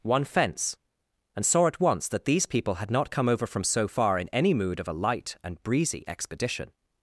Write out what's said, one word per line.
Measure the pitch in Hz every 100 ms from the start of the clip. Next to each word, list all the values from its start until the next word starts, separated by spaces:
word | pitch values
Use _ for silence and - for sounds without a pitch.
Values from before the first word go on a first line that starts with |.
One | 110 131
fence | 139 180 120 - - - _ _ _ _ _
and | -
saw | - 170 170
at | -
once | 175 92 -
that | 104
these | - 165
people | - 120 104
had | 90 101
not | 123 -
come | - 120
over | 117 117
from | 101
so | - 117
far | 104 - 110 92
in | 90
any | 123 185
mood | 139 95 90
of | 90
a |
light | 80 104 120 - -
and | 87 85
breezy | 110 135 160 - -
expedition. | 85 - - 123 - - _ _ _